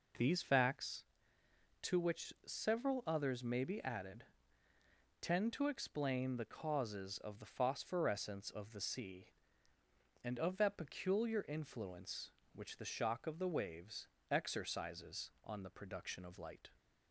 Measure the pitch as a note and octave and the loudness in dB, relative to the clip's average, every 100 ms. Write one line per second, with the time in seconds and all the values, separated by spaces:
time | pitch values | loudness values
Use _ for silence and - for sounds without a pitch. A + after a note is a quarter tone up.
0 | _ - B2 F3 - C3 B2+ C#3 - - | _ 2 4 4 6 6 6 2 -8 -8
1 | _ _ _ _ _ _ _ _ - F3+ | _ _ _ _ _ _ _ _ 0 4
2 | E3+ E3 - - - - - A#3 C4+ C4 | 4 2 -4 -10 -10 -2 2 2 2 2
3 | D#3+ D#3+ C#3 B2 B2 B2 C3+ G#3 - A2 | 2 2 4 2 2 2 2 0 -2 -2
4 | F#2+ A2 - _ _ _ _ _ - _ | -4 -10 -16 _ _ _ _ _ -20 _
5 | _ _ - F3+ A3+ - C#4+ C#4 - D3+ | _ _ 2 4 4 4 2 2 -4 0
6 | C#3+ B2+ C3 B2 A2+ - D#3 D3 A2+ G2+ | 2 4 2 0 -2 -4 0 2 2 -2
7 | F#2+ - - G#2+ A#2 - B2+ C#3+ - F3+ | -4 -4 -6 -8 -12 2 2 2 -2 2
8 | C#3+ G2+ - G2 - A2 G#2 G2+ - - | 4 2 -2 -6 -6 -6 -6 -6 -4 -4
9 | G2 F#2 G#2 _ _ _ _ _ _ _ | -6 -10 -16 _ _ _ _ _ _ _
10 | _ _ B2 B2 E3 F#3+ G#3 - D#3 - | _ _ -4 2 0 4 2 2 -8 -4
11 | F#3 G3+ A#3 A3 - D3+ D3 B2 G2 F2+ | 2 2 4 0 0 -4 -2 -4 -4 -4
12 | F#2 - - _ _ - G2+ - A2 - | -6 -8 -8 _ _ -10 -10 -8 -6 0
13 | A#2 A#2 - D#3+ F#3 D#3 G2 E2 G2 - | 0 2 -4 -2 0 0 0 -6 -10 -10
14 | - _ _ D3 - A2 F#2 G2 F2 E2+ | -12 _ _ 0 0 -4 -2 -4 -4 -6
15 | E2+ F2 - _ - G#2 F#2 - G2 F#2+ | -10 -8 -10 _ -8 -6 -6 -10 -8 -6
16 | - - F2+ F2+ D#2+ - - - _ _ | -6 -8 -8 -8 -8 -10 -16 -20 _ _
17 | _ | _